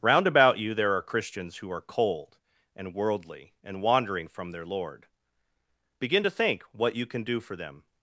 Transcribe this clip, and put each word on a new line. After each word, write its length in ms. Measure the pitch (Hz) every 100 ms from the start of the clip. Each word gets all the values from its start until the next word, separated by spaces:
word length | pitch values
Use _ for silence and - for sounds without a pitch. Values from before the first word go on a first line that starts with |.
Round 240 | 107 151
about 320 | 185 143 131 107
you 160 | 107
there 220 | 107 104
are 80 | 95
Christians 540 | - 113 - 101 87 -
who 140 | 98
are 100 | 87
cold 560 | - - 107 82 69 _ _ _ _
and 200 | - 95
worldly 580 | 92 107 104 82 73 69 _
and 200 | 98 95
wandering 440 | 107 127 110 92 80
from 220 | - 87
their 160 | 85
Lord. 400 | 85 98 85 65 _ _ _ _ _ _ _ _ _ _
Begin 260 | 127 190
to 80 | 202
think 320 | - 226 117 -
what 240 | 107 117
you 100 | 117
can 200 | 120 120
do 160 | 113 120
for 160 | - 92
them. 260 | 80 71 _ _